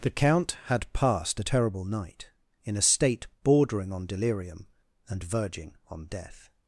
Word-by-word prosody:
The - - 0
count 160 +5 +2
had 125 -2 -2
passed 115 - 0
a - - -3
terrible 110 -5 0
night, 100 -3 -8 0.3
in 105 - -6
a - - -3
state 120 - +5 0.2
bordering 125 -9 +3
on 90 -1 -8
delirium 95 -4 -4 0.4
and 95 - -7
verging 85 -4 -6
on 80 0 -13
death. - - -14
105 Hz, 155 wpm, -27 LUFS, 90-125 Hz, 0.4 s, state